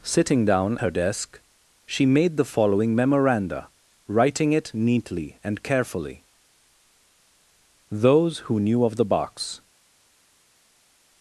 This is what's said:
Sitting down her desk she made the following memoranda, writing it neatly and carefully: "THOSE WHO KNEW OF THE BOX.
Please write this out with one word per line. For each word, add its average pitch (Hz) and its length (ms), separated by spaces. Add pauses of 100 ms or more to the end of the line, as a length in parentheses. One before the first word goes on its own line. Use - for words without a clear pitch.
Sitting 147 420
down 101 340
her 87 120
desk 90 480 (460)
she - 200
made 151 320
the 147 80
following 107 480
memoranda, 120 760 (380)
writing 143 440
it 151 220
neatly 110 680
and 104 220
carefully: 92 640 (1600)
"THOSE 143 500
WHO 110 200
KNEW 113 240
OF 110 140
THE 113 80
BOX. - 560 (1600)